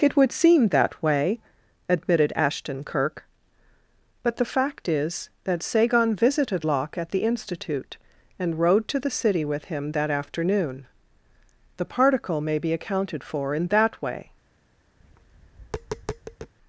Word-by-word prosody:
"It 290 -1 +4
would 270 -3 +6
seem 335 -9 +6
that 180 - +2
way," 155 +9 +1 0.5
admitted 170 -3 +2
Ashton 140 -2 -1
Kirk, 145 +1 -3 1.0
"but 235 -1 0
the 245 - 0
fact 265 -6 -1
is 155 +1 -2
that 180 -3 -1
Sagon 230 +2 +3
visited 235 - +1
Locke 150 +1 -1
at 170 -1 -5
the 195 +2 -1
Institute 180 - -4 0.4
and 165 -3 -2
rode 190 +6 +4
to 275 - -1
the 280 +1 -2
city 200 -10 +1
with 145 0 -4
him 150 -3 -5
that 150 -1 -1
afternoon. 145 -2 -1 0.9
The 180 - -1
particle 255 - +2
may 155 0 -1
be 165 -1 -1
accounted 190 -3 -3
for 145 -1 -3
in 170 +3 -1
that 215 +4 +3
way." - - -6
175 Hz, 135 wpm, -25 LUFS, 150-225 Hz, 1.0 s, would